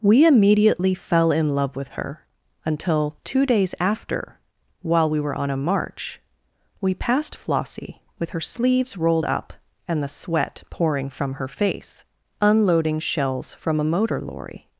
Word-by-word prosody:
We 225 +10 +8
immediately 210 - +5
fell 165 -2 +2
in 155 -2 +1
love 140 -1 -1
with 140 0 -6
her 140 +2 -8 0.4
until 155 -1 0
two 270 +1 +1
days 210 -8 +2
after, 205 +5 -2 0.4
while 165 -2 +3
we 155 0 0
were 145 -1 -2
on 140 0 -2
a 135 - -2
march, 170 +9 -3 0.6
we 190 -2 0
passed 260 - 0
Flossie - - -4 0.2
with 170 - -5
her 165 - -5
sleeves 255 +4 +1
rolled 165 -1 +2
up - - -3 0.3
and 155 -4 -1
the 140 - -4
sweat 165 +2 -3
pouring 145 -5 -1
from 135 0 -4
her 130 -1 -5
face 200 +8 -3 0.4
unloading 175 -7 +4
shells 140 -5 -2
from 155 -1 -1
a 150 - 0
motor 180 +8 +1
lorry. - - -11
165 Hz, 155 wpm, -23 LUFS, 150-205 Hz, 0.6 s, We